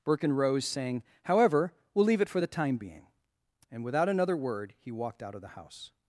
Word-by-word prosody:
Birkin 150 -1 +1
rose, 135 -1 +1
saying: 125 -3 -4 0.2
"However, 180 -4 +4 0.2
we'll 205 -1 +5
leave 225 -1 +3
it 205 - +2
for 185 - -1
the 170 - +1
time 150 -7 -2
being." 90 -8 -16 0.6
And 115 0 -10
without 150 +8 +1
another 185 -2 +1
word, 105 -8 -6
he 125 - -15
walked 115 0 -7
out 100 - -11
of 100 - -13
the - - -15
house. - - -16
140 Hz, 205 wpm, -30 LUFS, 120-180 Hz, 0.6 s, we'll